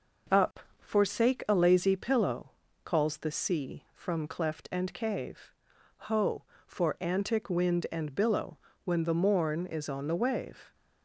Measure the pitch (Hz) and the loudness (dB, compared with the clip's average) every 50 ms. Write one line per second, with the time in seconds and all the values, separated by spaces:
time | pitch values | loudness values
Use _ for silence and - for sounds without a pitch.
0 | _ _ _ _ _ - 190 202 - - _ - - _ _ _ - - - 202 | _ _ _ _ _ 2 2 2 2 2 _ -16 -20 _ _ _ -14 0 2 2
1 | 202 - - - 226 254 262 - - - 208 180 170 180 180 180 - 196 190 190 | 4 2 2 2 2 2 2 0 0 0 2 4 6 6 6 6 4 2 0 0
2 | - 233 269 247 196 139 120 - - - _ _ _ _ _ _ _ - - 160 | 0 0 2 2 2 2 0 -4 -8 -16 _ _ _ _ _ _ _ 0 0 2
3 | 147 156 - - - 156 - - - - 180 156 139 - - 143 _ _ _ _ | 2 0 -2 -4 -6 -6 -6 -4 -4 -2 -2 -2 -2 -6 -10 -12 _ _ _ _
4 | - - 170 160 151 151 - - 165 156 156 - - - - 180 180 185 - - | -6 -4 -4 -2 -4 -6 -4 -2 -2 -2 -2 -6 -10 -6 -4 -4 -4 -4 -4 -4
5 | 226 220 208 151 127 - - - - - _ _ _ _ _ _ _ _ _ _ | -4 -4 -2 -4 -4 -6 -10 -14 -20 -20 _ _ _ _ _ _ _ _ _ _
6 | - - 214 214 208 160 92 - _ _ - - _ _ - - 180 160 - _ | -6 -2 0 2 2 0 0 -2 _ _ -20 -20 _ _ -4 0 0 0 0 _
7 | 175 170 180 190 202 - 226 220 - - 180 175 180 180 175 175 - - - 165 | -4 -2 0 -2 0 0 -2 -2 -2 -2 0 0 2 2 2 0 -2 -2 -4 -4
8 | 156 147 135 - 208 233 196 120 - - - _ _ - _ _ _ 185 175 170 | -6 -4 -2 0 0 2 2 0 -2 -6 -12 _ _ -20 _ _ _ -2 0 0
9 | 160 165 165 170 180 202 208 185 160 156 151 165 175 - - 156 147 - 139 139 | 0 0 0 2 2 2 2 2 2 0 -2 -4 -4 -4 -6 -6 -4 -4 -6 -4
10 | 139 147 165 180 226 262 254 165 101 - - - - - _ _ _ _ _ _ | -2 -2 -2 0 0 0 0 -2 -4 -8 -14 -18 -20 -20 _ _ _ _ _ _